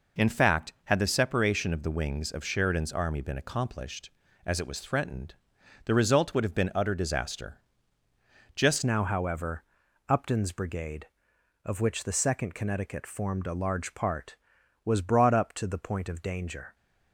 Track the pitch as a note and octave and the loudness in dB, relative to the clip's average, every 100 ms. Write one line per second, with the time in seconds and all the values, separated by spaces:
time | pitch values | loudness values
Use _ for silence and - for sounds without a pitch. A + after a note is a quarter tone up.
0 | _ - A2 - B2 D#2+ - _ - G2+ | _ 2 2 6 4 4 -2 _ 0 2
1 | G2 - B2+ A#2+ G#2+ G2+ F#2+ E2 D#2+ D#2+ | 4 2 2 4 2 2 0 0 0 -2
2 | D2+ C#2+ D2+ D2 - - F#2+ E2+ D#2 - | -2 -2 -4 -6 -4 0 2 2 0 -2
3 | E2+ D2+ C#2 C2+ - A#2+ B2+ - B1+ - | -2 -2 -4 -8 -6 -4 -4 -6 -10 -12
4 | - _ _ _ - F2 E2 - - C3+ | -16 _ _ _ -4 -2 -2 -8 -4 -2
5 | - B1+ C2+ - _ _ - - - A2+ | -2 -8 -10 -16 _ _ -20 -10 2 4
6 | A2 C#3 E3 C3+ G#2+ G#2 F#2 F#2+ G#2 F#2 | 6 4 4 0 0 0 0 2 0 0
7 | E2+ D2 A#1+ - G#1+ - _ _ _ _ | 0 -2 -4 -8 -12 -14 _ _ _ _
8 | _ _ _ - _ - C#3 D3 B2+ A2 | _ _ _ -20 _ 2 4 4 2 2
9 | F#2+ G2 F2+ E2+ E2+ E2 _ _ _ _ | 2 0 0 -2 -4 -6 _ _ _ _
10 | - C3+ - A#2 G2 - F#2 E2+ D#2+ D2+ | 0 0 2 0 0 -2 -6 -4 -6 -8
11 | - _ _ _ _ _ - G2 A2+ - | -14 _ _ _ _ _ -8 0 0 0
12 | - - C#3 B2 G#2 - G#2 G2 F#2+ D#2 | -4 0 0 0 -4 -4 -4 -2 -4 -8
13 | - - G2+ F#2+ F2 F2 F#2+ F#2 - - | -8 -4 -2 0 -2 -2 0 -2 -4 -2
14 | G#2 D#2+ - - _ _ _ _ - G#2+ | -2 -2 -8 -20 _ _ _ _ 0 0
15 | F2+ A#2 B2 A#2 G2+ - G#2 F#2 - G2+ | 4 6 6 6 0 -4 -4 -6 -4 -4
16 | F#2 E2 F#2+ F2+ F2 - - _ _ _ | -4 -6 -6 -6 -6 -10 -14 _ _ _
17 | _ | _